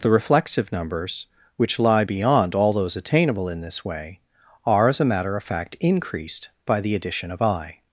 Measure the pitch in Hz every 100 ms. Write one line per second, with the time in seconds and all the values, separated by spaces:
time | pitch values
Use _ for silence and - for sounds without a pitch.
0 | 117 110 - 147 - - 107 92 82 82
1 | 90 - - _ _ - 117 - 113 110
2 | 107 98 117 139 92 98 104 104 92 95
3 | - 156 165 101 92 85 82 - 98 78
4 | 78 92 _ _ _ _ - 104 117 135
5 | 139 98 95 101 - 90 87 - 165 185
6 | - 80 80 - - _ - 107 104 101
7 | 90 - 87 92 113 90 78 - _